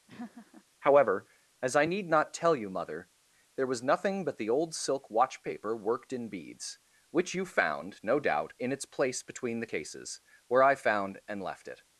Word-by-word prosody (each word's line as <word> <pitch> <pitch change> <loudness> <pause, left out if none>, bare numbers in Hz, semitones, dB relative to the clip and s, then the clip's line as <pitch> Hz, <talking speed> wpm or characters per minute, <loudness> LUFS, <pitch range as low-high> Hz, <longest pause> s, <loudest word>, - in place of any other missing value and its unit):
However, 140 -1 +6 0.3
as 130 +2 -1
I 145 0 +7
need 180 +3 -2
not 155 -1 +3
tell 170 +1 +4
you, 105 -9 -6
mother, 95 - -8 0.5
there 130 - 0
was 130 -2 -3
nothing 195 +7 +1
but - - -4
the 110 0 -4
old 160 +4 +1
silk 135 -3 -2
watch - - +2
paper 115 - -5
worked 120 +3 -3
in 120 -3 -6
beads, - - -10 0.3
which 180 0 0
you 185 +2 -2
found 75 - 0
(no - - +3
doubt) - - 0
in 125 - -2
its 140 - -4
place 130 0 -2
between 115 -2 -6
the 115 - -5
cases, - - -8 0.3
where 130 +2 +6
I 140 +1 +8
found 100 -7 -1
and 105 -2 -7
left - - -9
it. - - -14
130 Hz, 185 wpm, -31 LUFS, 115-160 Hz, 0.5 s, I